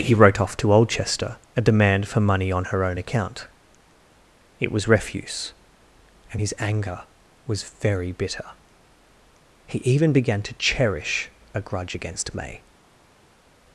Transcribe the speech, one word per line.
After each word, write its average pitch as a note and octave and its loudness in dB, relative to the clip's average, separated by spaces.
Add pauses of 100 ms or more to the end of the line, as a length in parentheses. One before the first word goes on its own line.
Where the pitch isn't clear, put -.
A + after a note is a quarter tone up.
He A#2 4
wrote G2+ 8
off - -2
to G#2 4
Oldchester - 2 (180)
a B2+ 0
demand G#2 4
for - -2
money F#2+ 2
on F2+ -2
her F#2+ -2
own F#2 -2
account. - -6 (1080)
It - -2
was G#2+ -2
refuse; - -2 (800)
and G2+ -4
his G2+ -2
anger G#2 -4 (460)
was G#2+ -6
very F#2 -4
bitter. - -6 (1200)
He - -6
even C#3+ 2
began A2+ 2
to A#2 -10
cherish - -2 (220)
a G#2+ -4
grudge F#2 -8
against F2 -8
May. - -12 (1080)